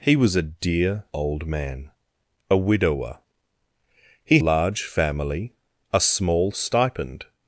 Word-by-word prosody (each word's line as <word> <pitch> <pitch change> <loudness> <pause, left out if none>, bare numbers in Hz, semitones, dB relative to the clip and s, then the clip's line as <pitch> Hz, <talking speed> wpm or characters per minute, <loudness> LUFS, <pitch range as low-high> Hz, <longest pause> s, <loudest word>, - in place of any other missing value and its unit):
He 145 +1 +5
was 120 -9 +3
a 90 - +3
dear, 85 +5 -2
old 75 +2 -4
man, 70 -2 -6 0.6
a 95 - +5
widower. 95 -7 0 1.0
He - - +6
large 80 +6 +1
family, 75 - -3 0.4
a - - +4
small 90 +1 +3
stipend. 120 - -2
85 Hz, 110 wpm, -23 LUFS, 75-100 Hz, 1.0 s, He